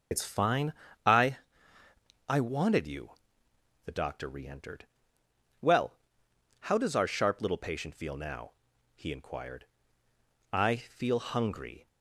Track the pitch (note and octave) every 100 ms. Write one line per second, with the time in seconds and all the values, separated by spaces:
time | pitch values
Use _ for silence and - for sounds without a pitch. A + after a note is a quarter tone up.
0 | _ - - - G#2 C3 D3+ - - -
1 | - A2+ B2+ C3 _ _ - - - _
2 | _ _ - C#3+ A#2 C3+ G3+ F#3 D2+ C#2+
3 | A1+ - _ _ _ _ _ _ - D#2+
4 | D2+ - C#2+ C#2 C2+ C#2+ - F2+ - _
5 | _ _ _ _ _ _ C#3 E3 C#2+ _
6 | _ _ _ _ _ _ - A3 A#3+ C3
7 | F#2 - G2+ - G#2 F2 - D#2 D#2+ -
8 | D#2 C#2 D2 B1+ A#1 _ _ _ _ _
9 | E2 C2 - C2+ B1+ B1+ - _ _ _
10 | _ _ _ _ _ F#2+ G#2+ A#2 - -
11 | A#2+ A#2+ - A#2+ A2+ F2 B1 - _ _